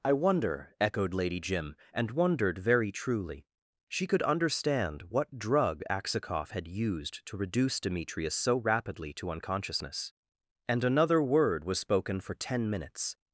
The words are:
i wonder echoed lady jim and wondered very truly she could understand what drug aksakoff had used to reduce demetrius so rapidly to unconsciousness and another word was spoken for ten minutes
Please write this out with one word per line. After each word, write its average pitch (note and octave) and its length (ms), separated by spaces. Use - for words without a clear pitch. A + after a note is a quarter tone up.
i C#3 100
wonder C#3 680
echoed G2+ 320
lady F2+ 260
jim E2 360
and A2+ 180
wondered B2+ 460
very A2 340
truly F2+ 540
she - 200
could F#3 160
understand C#3+ 880
what B2+ 280
drug G#2+ 520
aksakoff F#2+ 640
had E2+ 160
used F#2 580
to G2+ 120
reduce A2+ 420
demetrius E2+ 560
so B2 220
rapidly G#2+ 560
to F#2 160
unconsciousness E2 840
and A#2+ 160
another D#3 380
word B2 420
was F#2 160
spoken F#2+ 420
for F#2 160
ten A#2+ 340
minutes - 460